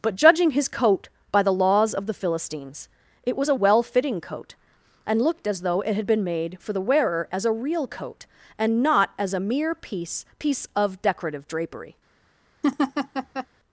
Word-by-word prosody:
But 225 -3 -1
judging 325 - +8
his 280 0 +1
coat 220 -5 +1 0.2
by 205 0 +5
the 195 -1 +3
laws 195 +4 +4
of 195 - -4
the 220 - -3
Philistines 155 -6 -5 0.4
it 250 - -2
was 275 +2 0
a 285 - +5
well 215 -2 +5
fitting 240 -3 0
coat - - -12 0.5
and 220 +1 +1
looked 315 -3 0
as 190 -4 -2
though 180 0 0
it 210 0 -2
had 215 -1 -2
been 220 -2 +2
made 170 0 -4
for 210 - -6
the 195 - -2
wearer 190 - +2
as 190 +3 -3
a 230 - +3
real 275 +6 -2
coat - - -11 0.3
and 225 +2 +2
not 230 -10 +4
as 195 -1 -2
a 185 - -1
mere 280 - -1
piece 175 - -7
piece 290 -4 -2
of 205 -1 -1
decorative 160 -8 -2
drapery. 165 +1 -7
205 Hz, 180 wpm, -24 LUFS, 185-245 Hz, 0.5 s, judging